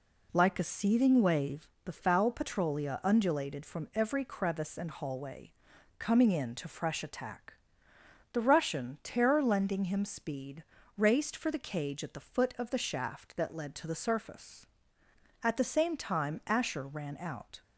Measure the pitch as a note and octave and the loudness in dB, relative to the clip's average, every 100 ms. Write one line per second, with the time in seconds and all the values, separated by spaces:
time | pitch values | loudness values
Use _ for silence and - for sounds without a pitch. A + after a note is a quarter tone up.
0 | _ _ _ F3+ F#3 - E3+ - G3 A3+ | _ _ _ 4 4 2 -6 -2 2 4
1 | C4+ B3+ F#3+ D#3 C#3 C#3+ - _ - - | 6 6 6 4 0 -6 -14 _ -14 -2
2 | F#3 F3+ A3+ A#3 - - E3 D3 C#3+ C3 | 2 4 2 0 -6 -2 -2 -2 -4 -2
3 | F#3+ A3 F#3+ D3 C#3 C#3+ - E3+ D3+ A3 | 4 4 4 0 -4 -8 -10 -10 -4 -2
4 | A3 C#4 C4 - F3+ D#3 D3+ - E3+ - | 0 -2 -4 -4 -2 -2 -6 -6 -10 -6
5 | C3+ C3 C#3 - - _ _ - _ _ | -6 -6 -8 -12 -16 _ _ -20 _ _
6 | - A#3 A#3+ E3+ B2 A#2 D#3 - E3 D3 | 2 6 6 4 -2 -6 -12 -4 -4 -4
7 | D3+ - A#2 - - _ _ _ _ _ | -8 -10 -12 -14 -20 _ _ _ _ _
8 | - - _ A#3+ A3+ D#4 - C#3+ B2 C#3+ | -20 -20 _ 0 6 6 4 -4 -6 -10
9 | - A#3+ B3 D4+ C4 G3+ G3 G3 F#3 G3 | -6 2 4 4 4 2 2 0 -2 -2
10 | G3+ - - C#3 C#3 C#3 - - _ - | -4 -6 -8 -8 -8 -12 -18 -20 _ 2
11 | G#3+ C4 D4 - D#4+ C#4 - F3+ C#3+ D3 | 4 4 0 -4 -4 -4 -4 -4 -4 -6
12 | D3 C#3+ - - B3+ - A#3+ B3 - - | -8 -10 -6 0 0 -2 -4 -4 -4 -4
13 | B2 - - - E3 D#3+ D3 - D#3 E3 | -4 -8 -12 -4 -4 -4 -8 -10 -8 -4
14 | - A3+ - - - - - _ _ _ | -2 -2 -4 -18 -20 -20 -20 _ _ _
15 | _ _ _ _ A#3 A3+ B3 D4+ E4+ D#4+ | _ _ _ _ -2 0 0 2 0 -2
16 | - E3+ D3 D#3+ - A3+ A#3+ - C3+ D3+ | -2 -2 -2 -4 -2 0 0 -4 -8 -8
17 | C#3+ C#3+ F3 B2 - - _ | -8 -8 -8 -10 -12 -20 _